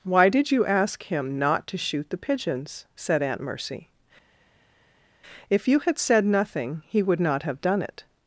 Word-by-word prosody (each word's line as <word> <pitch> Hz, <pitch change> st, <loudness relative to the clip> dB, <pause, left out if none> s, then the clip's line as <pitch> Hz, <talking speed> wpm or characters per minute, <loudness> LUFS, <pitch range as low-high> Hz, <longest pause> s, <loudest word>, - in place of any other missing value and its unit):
"Why 185 Hz, 0 st, +6 dB
did 280 Hz, +6 st, +2 dB
you 260 Hz, -6 st, +3 dB
ask 195 Hz, +1 st, +1 dB
him 140 Hz, -6 st, -4 dB
not 145 Hz, +3 st, +1 dB
to 190 Hz, -, -6 dB
shoot 150 Hz, -4 st, -3 dB
the 185 Hz, -, -5 dB
pigeons?" 180 Hz, -, -5 dB
said 155 Hz, -4 st, 0 dB
Aunt 135 Hz, -3 st, -2 dB
Mercy. -, -, -8 dB, 1.6 s
"If 200 Hz, +4 st, +2 dB
you 280 Hz, +3 st, +6 dB
had 335 Hz, +1 st, -1 dB
said 220 Hz, -4 st, +4 dB
nothing, 165 Hz, -, -1 dB
he 210 Hz, +2 st, 0 dB
would 180 Hz, -2 st, +1 dB
not 150 Hz, -4 st, 0 dB
have 140 Hz, -4 st, -6 dB
done, 190 Hz, +2 st, +1 dB
it." -, -, -10 dB
185 Hz, 175 wpm, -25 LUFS, 150-210 Hz, 1.6 s, Why